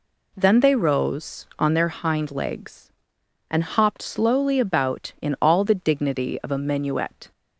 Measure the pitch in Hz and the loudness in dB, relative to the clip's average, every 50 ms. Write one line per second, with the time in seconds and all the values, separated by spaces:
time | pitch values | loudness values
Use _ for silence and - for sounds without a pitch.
0 | _ _ _ _ _ _ _ 190 185 190 214 240 247 277 277 240 185 151 143 139 | _ _ _ _ _ _ _ 2 4 4 6 6 6 4 4 4 2 2 2 2
1 | 139 139 139 151 - - - - - _ - - 156 156 160 160 170 165 160 - | 0 0 -2 -6 -8 -12 -16 -16 -20 _ -4 0 0 2 2 2 2 0 -2 -4
2 | - 165 156 156 151 147 139 139 - 64 - - - - - - _ _ _ _ | -2 -2 -2 -2 -4 -4 -4 -6 -4 -4 -6 -8 -12 -20 -20 -20 _ _ _ _
3 | _ _ _ _ _ _ _ _ _ _ - 160 165 - - - 214 208 _ - | _ _ _ _ _ _ _ _ _ _ -2 -2 -2 0 0 2 2 2 _ -4
4 | - - - - 220 226 247 277 277 277 277 262 240 190 - 151 131 131 131 - | -14 -10 -4 -2 0 0 2 0 0 0 0 0 0 0 0 0 0 0 -2 -6
5 | - - - _ - 151 143 _ - 156 170 185 202 202 214 185 _ 156 151 143 | -10 -18 -14 _ -4 -4 -2 _ 2 4 4 4 2 2 0 0 _ -2 0 0
6 | 147 143 131 127 127 - - - - 143 143 139 139 143 143 143 143 139 135 - | -2 -2 -2 -2 -4 -4 -6 -6 -4 -4 -4 -4 -2 -2 -2 -2 -2 -2 -4 -4
7 | - - _ _ - - _ _ _ _ _ | -4 -6 _ _ -20 -20 _ _ _ _ _